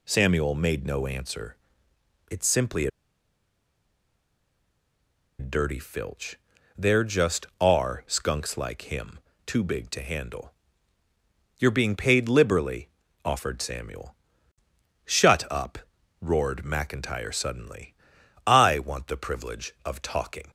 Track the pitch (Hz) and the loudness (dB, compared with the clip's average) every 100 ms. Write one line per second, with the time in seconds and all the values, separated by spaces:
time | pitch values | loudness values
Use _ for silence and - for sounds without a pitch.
0 | - - 98 85 73 73 85 78 64 69 | 0 4 4 4 2 0 0 0 -2 -2
1 | 67 65 64 - 55 - _ _ _ _ | -2 -6 -8 -10 -12 -16 _ _ _ _
2 | _ _ _ - - 127 123 87 69 _ | _ _ _ -4 0 0 0 -2 -2 _
3 | _ _ _ _ _ _ _ _ _ _ | _ _ _ _ _ _ _ _ _ _
4 | _ _ _ _ _ _ _ _ _ _ | _ _ _ _ _ _ _ _ _ _
5 | _ _ _ - 65 73 73 67 - - | _ _ _ -12 -4 -2 -2 -4 -10 -10
6 | 50 - - - _ _ _ - 98 107 | -10 -12 -16 -16 _ _ _ -2 2 2
7 | 110 95 85 - - _ 92 82 64 62 | 2 2 2 0 -8 _ 4 6 2 -6
8 | - - - 76 - - 65 60 - 69 | -6 -4 -2 -4 -4 -6 -8 -10 -8 -8
9 | - - _ _ - 127 92 67 58 - | -8 -18 _ _ -4 -2 0 -4 -6 -10
10 | 65 78 60 - - _ _ _ _ _ | -6 -8 -8 -12 -14 _ _ _ _ _
11 | _ _ _ _ _ _ 127 117 110 98 | _ _ _ _ _ _ 2 4 0 0
12 | 131 127 117 131 120 90 71 60 - _ | 4 4 6 6 6 4 0 -6 -12 _
13 | _ _ 76 71 67 64 - 60 57 50 | _ _ -4 -2 -4 -6 -8 -8 -10 -14
14 | - _ _ _ _ _ _ _ _ _ | -16 _ _ _ _ _ _ _ _ _
15 | - - 180 95 - 71 64 - _ _ | -2 6 8 6 2 -4 -6 -12 _ _
16 | _ _ 85 80 69 67 69 76 69 67 | _ _ 0 2 2 -4 -4 -4 -4 -8
17 | 65 64 55 - 71 60 52 - - _ | -8 -8 -6 -6 -6 -6 -14 -16 -18 _
18 | _ _ _ _ - 127 107 73 67 69 | _ _ _ _ 6 8 8 4 -4 -10
19 | - 69 - 65 60 57 - _ - 69 | -8 -8 -6 -6 -8 -10 -12 _ -10 -10
20 | - 71 62 - - | -6 -6 -6 -12 -16